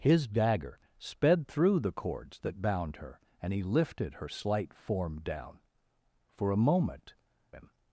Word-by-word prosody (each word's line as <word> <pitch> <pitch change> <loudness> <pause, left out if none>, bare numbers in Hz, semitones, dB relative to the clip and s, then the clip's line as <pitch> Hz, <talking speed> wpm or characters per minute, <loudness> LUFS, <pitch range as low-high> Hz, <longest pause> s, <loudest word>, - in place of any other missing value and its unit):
His 150 0 +6
dagger 110 -7 +1 0.2
sped 155 -1 +3
through 170 +6 +4
the 100 - -1
cords - - -7
that 100 - -6
bound 90 -7 -1
her, - - -15 0.2
and 90 +3 -4
he 100 - -1
lifted 120 - 0
her - - -9
slight 105 -5 -2
form 80 -4 -4
down. - - -8 0.7
For 100 - -3
a 100 - +1
moment 175 +11 +2 0.4
him. - - -20
105 Hz, 150 wpm, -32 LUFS, 95-150 Hz, 0.7 s, His